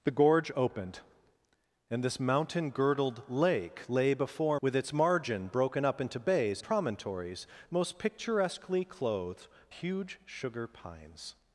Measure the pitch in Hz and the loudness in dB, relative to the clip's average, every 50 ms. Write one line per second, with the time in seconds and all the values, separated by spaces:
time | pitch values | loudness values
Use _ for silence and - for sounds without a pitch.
0 | _ 147 127 127 147 151 156 165 160 - - 139 127 120 - 107 95 90 92 - | _ 2 6 8 8 8 8 6 4 0 0 2 0 2 0 -4 -8 -8 -10 -14
1 | - - - _ _ _ _ _ _ _ _ _ _ _ _ _ _ _ 117 123 | -18 -20 -20 _ _ _ _ _ _ _ _ _ _ _ _ _ _ _ -4 -2
2 | 123 127 - - 135 127 131 147 160 - - 175 165 143 120 - 135 143 143 139 | 0 -2 -2 0 0 2 2 2 2 0 -2 -2 -4 -2 0 2 2 4 4 2
3 | 139 131 117 117 - - 123 131 165 185 170 110 87 82 - - - - 123 127 | 0 0 -2 -6 -10 -4 0 2 4 4 2 2 -2 -4 -10 -14 -6 0 2 4
4 | 131 139 139 135 139 - - - 160 156 151 143 - 135 127 135 127 - 147 147 | 4 4 4 2 0 -4 -2 -2 0 0 0 2 0 2 2 0 -2 0 2 2
5 | 156 175 180 175 147 131 113 98 92 92 - 127 131 131 - 139 139 139 127 - | 4 4 4 2 0 -2 -2 -2 -4 -2 0 0 0 2 0 0 0 0 0 -2
6 | 135 120 - 127 113 180 190 165 120 104 98 - - - 220 208 180 123 104 - | -6 -6 -6 -4 0 2 2 2 2 0 -2 -4 -2 -2 0 0 0 0 -4 -4
7 | - 110 95 90 90 87 92 - - - - - - _ 165 175 175 - - - | -6 -6 -6 -6 -6 -8 -8 -10 -12 -16 -18 -20 -14 _ -2 -2 -2 -2 -4 -4
8 | - 214 - - - 233 226 208 190 175 - - - - 185 185 185 - - - | -4 -4 -4 -4 -4 -2 0 2 2 0 -2 -8 -6 -2 -2 -2 -2 -4 -6 -2
9 | 135 117 107 98 90 90 92 - - - - - - _ - - 165 175 190 190 | 0 0 0 0 -2 -6 -8 -10 -16 -20 -20 -20 -20 _ -14 -8 -6 -4 -4 -4
10 | 196 185 - - _ - - - - 127 113 117 117 - - - - 90 82 80 | -6 -8 -12 -18 _ -18 -12 -8 -8 -6 -6 -6 -8 -8 -10 -14 -14 -14 -14 -14
11 | 78 76 80 80 - - - _ _ _ | -18 -18 -18 -16 -16 -16 -16 _ _ _